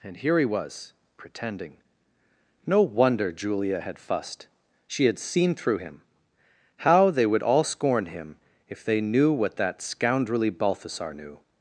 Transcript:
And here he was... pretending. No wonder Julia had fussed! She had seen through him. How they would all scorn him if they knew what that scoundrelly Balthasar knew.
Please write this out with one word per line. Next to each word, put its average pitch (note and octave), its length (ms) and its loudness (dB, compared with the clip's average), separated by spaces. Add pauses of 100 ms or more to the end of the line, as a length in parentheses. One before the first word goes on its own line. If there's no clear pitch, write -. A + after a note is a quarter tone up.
And F#2 140 -14
here D3+ 220 2
he D3 60 4
was... G2 480 -6 (240)
pretending. F2+ 600 -12 (880)
No F#3+ 160 2
wonder A#2 500 2
Julia G2 480 -2
had F2+ 200 -10
fussed! - 480 -6 (400)
She - 180 0
had A2 140 2
seen F3 340 0
through A2 240 -2
him. D#2+ 240 -12 (760)
How F#3 320 6
they C3 160 2
would G#2+ 160 2
all C#3 220 2
scorn B2 420 0
him E2 320 -12 (300)
if - 180 -14
they A2 160 2
knew B2 320 2
what A2 240 -2
that F#2 260 -4
scoundrelly A#2 680 0
Balthasar F2+ 640 -4
knew. D2 260 -16 (220)